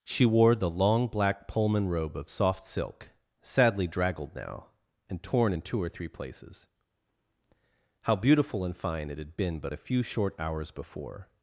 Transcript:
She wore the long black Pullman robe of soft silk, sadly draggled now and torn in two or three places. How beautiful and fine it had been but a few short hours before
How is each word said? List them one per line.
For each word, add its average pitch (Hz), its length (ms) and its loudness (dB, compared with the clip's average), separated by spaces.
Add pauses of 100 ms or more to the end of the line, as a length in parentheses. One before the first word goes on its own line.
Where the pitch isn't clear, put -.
She - 220 2
wore 113 300 6
the 101 140 0
long 104 380 4
black 101 400 -2
Pullman 107 400 2
robe 80 300 -2
of 73 140 -8
soft - 360 0
silk, - 440 -6 (340)
sadly 104 440 2
draggled 87 480 -4
now 50 320 -12 (420)
and 90 140 -8
torn 117 300 2
in 82 120 -2
two 110 200 -4
or 85 60 -4
three 82 200 -10
places. - 580 -14 (1400)
How 110 140 2
beautiful 123 480 2
and 90 120 -4
fine 80 340 -4
it 71 80 -8
had 76 180 -12
been 87 220 0
but 71 160 -6
a 71 40 -6
few 127 260 -2
short 101 360 -2
hours 80 320 -4
before 69 580 -12 (140)